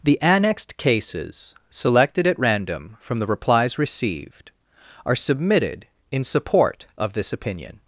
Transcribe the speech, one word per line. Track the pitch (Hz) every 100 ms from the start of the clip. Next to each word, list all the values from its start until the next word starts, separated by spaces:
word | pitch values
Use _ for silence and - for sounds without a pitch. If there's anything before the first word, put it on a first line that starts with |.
The | 147 143
annexed | 160 196 214 214 - -
cases, | 135 113 - 87 80 - - - _
selected | - 131 120 143 -
at | 175 175
random | 120 104 90 78 82 110
from | - 117
the | 107
replies | 104 - 117 123 -
received, | 147 - 113 78 73 _ - _ _ _ - -
are | - 127
submitted | - 135 180 208 95 - - _ _
in | 135
support | 131 143 - 190 117 - - -
of | 107
this | 104 -
opinion. | 120 - 90 58 -